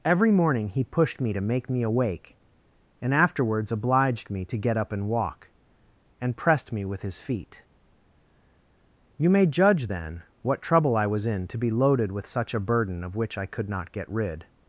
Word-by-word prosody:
Every 180 +8 +5
morning 155 - +3
he 130 +7 -1
pushed 160 +3 0
me 120 -4 0
to 100 - -3
make 125 +5 -2
me 125 -2 0
awake, 115 -6 -1 0.6
and 125 +2 -1
afterwards 120 - +2
obliged 125 +1 +1
me 95 -2 -5
to 105 - -5
get 115 +2 0
up 110 -1 -2
and 100 -1 -4
walk, 115 +1 -3 0.7
and 125 -1 -3
pressed 160 -2 +2
me 105 -3 -4
with 95 0 -7
his 95 -4 -4
feet. - - -8 1.5
You 160 +4 +3
may 195 +1 +7
judge 180 - +4
then, 85 -4 -8 0.2
what 135 +3 -1
trouble 160 -8 +4
I 105 -1 +2
was 105 +1 -1
in 95 -5 -2
to 120 - -7
be 120 0 0
loaded 120 -3 +3
with 100 -1 -7
such 120 -1 -2
a 115 - 0
burden 100 -5 -1
of 90 +4 -9
which 115 -2 -3
I 100 - -4
could 100 +2 -6
not 95 -3 -6
get 100 -3 -8
rid. 100 -7 -4
115 Hz, 190 wpm, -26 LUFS, 100-130 Hz, 1.5 s, may